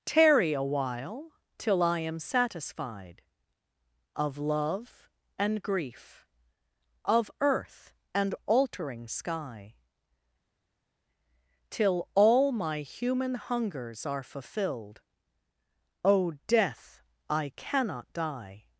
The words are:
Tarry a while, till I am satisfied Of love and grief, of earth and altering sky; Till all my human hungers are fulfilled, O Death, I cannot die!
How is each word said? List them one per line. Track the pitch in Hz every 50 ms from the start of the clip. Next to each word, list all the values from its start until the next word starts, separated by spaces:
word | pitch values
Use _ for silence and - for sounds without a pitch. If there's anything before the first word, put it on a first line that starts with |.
| _
Tarry | - - 311 320 311 302 247 185 156 151
a | 135 135
while, | 139 143 139 135 127 120 120 131 160 214 269 320 320 _ _ _ _ _
till | - - 226 202 180 170
I | 170 170 165
am | 160 160 160 165
satisfied | - - - 247 247 240 - 170 - - - - 147 120 110 101 95 90 85 - _ _ _ _ _ _ _ _ _ _ _ _ _ _ _ _ _ _ _
Of | - 151 147 131
love | 143 147 151 151 151 147 151 175 208 240 - - - - _ _ _ _ _ _
and | - 202 208 214 208
grief, | - - 196 185 151 127 - - - - - - _ _ _ _ _ _ _ _ _ _ _ _ _ _ _ _ _
of | - 220 233 220 - - _
earth | 285 285 254 165 107 - - - - - _ _ _ _ -
and | 202 202 196 196 - _
altering | - 165 262 277 254 - - 170 139 123 117 120 113
sky; | - - - 180 165 165 151 131 117 107 98 107 - _ _ _ _ _ _ _ _ _ _ _ _ _ _ _ _ _ _ _ _ _ _ _ _ _ _ _ _ _ _ _ _ _ _ _ _ _ _ _
Till | - - 214 196 180 175 - _ _
all | 202 208 220 233 254 277 277
my | 254 220 180 156 151 151
human | 147 - - - 240 247 262 254 262 254 254
hungers | 226 - - 247 240 233 208 143 135 123 117 113 - -
are | 147 139 135 131
fulfilled, | - - 139 123 - - 214 202 175 135 117 107 104 107 - _ _ _ _ _ _ _ _ _ _ _ _ _ _ _ _ _ _ _ _ -
O | 196 202 190 185 175 156 139 _ -
Death, | 233 226 202 147 - - - - - - _ _ _ _ _ _
I | 151 156 151 143 _
cannot | - - - - 269 254 202 143 123 - _ _
die! | 170 165 156 143 123 104 95 98 107 _ _ _